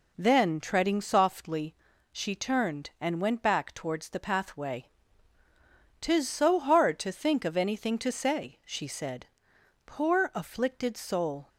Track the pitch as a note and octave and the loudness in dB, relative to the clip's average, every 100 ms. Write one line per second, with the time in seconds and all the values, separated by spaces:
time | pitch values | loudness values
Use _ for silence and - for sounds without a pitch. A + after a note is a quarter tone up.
0 | _ - F#3+ C4+ F#3+ D#3 - G3 F#3 G3+ | _ 0 4 6 4 0 0 2 2 0
1 | - G#3+ F#3+ - - D#3+ D#3 _ _ _ | 2 4 4 0 -6 -6 -6 _ _ _
2 | _ - - G3 - C4 G#3 D3 C#3+ _ | _ -8 -6 -6 -2 0 0 -4 -10 _
3 | E3 E3+ G3+ A#3 G#3+ F3+ - - E3 D#3 | -4 0 0 0 2 2 -2 -8 -6 -6
4 | - F#3 - F#3+ F#3 - C#3+ B2+ - _ | -6 -10 -4 -4 -4 -8 -6 -6 -10 _
5 | _ _ _ _ _ _ _ _ _ _ | _ _ _ _ _ _ _ _ _ _
6 | - E4 C4 - D4 F4+ C4 E4 A3 D#3 | 0 0 0 2 2 2 4 4 4 0
7 | F#3+ F3+ D4+ D4 E3+ E3+ F#3+ G#3+ A3+ A3+ | -8 -2 0 0 0 0 0 -2 -4 -2
8 | B3+ - C4 D4 C3 _ - - C#3+ - | -2 -2 -2 -2 -6 _ -12 -10 -8 -6
9 | C#3 B2+ - _ _ _ _ _ - - | -8 -8 -14 _ _ _ _ _ -18 -4
10 | D#4 F4+ F#4+ - - - B3+ _ B3 A3 | 2 2 2 -4 -8 -2 -4 _ -6 -6
11 | - F#3 E3 C#3+ C#3+ | -4 -2 0 -4 -12